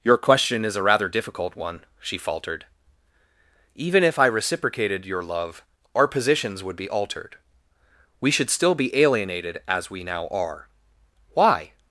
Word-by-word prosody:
"Your 120 +1 +7
question 120 -4 +3
is 105 -1 -3
a 100 - -2
rather 105 +1 +5
difficult - - -5
one," - - -9
she - - -5
faltered. - - -7 1.1
"Even 175 +5 +3
if 165 -2 +3
I 135 - +7
reciprocated 110 - -1
your 90 -2 -5
love 85 -1 -7 0.3
our 140 - +5
positions 130 -9 0
would 95 -1 -8
be 95 +2 -9
altered. 100 -1 -5 0.8
We 135 +2 +2
should 140 -3 +2
still 180 +1 +4
be 130 -5 -2
alienated 100 - +2
as 95 0 -2
we 95 -2 -11
now 90 -1 -6
are." - - -6 0.6
"Why?" - - +3
105 Hz, 150 wpm, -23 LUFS, 95-135 Hz, 1.1 s, Your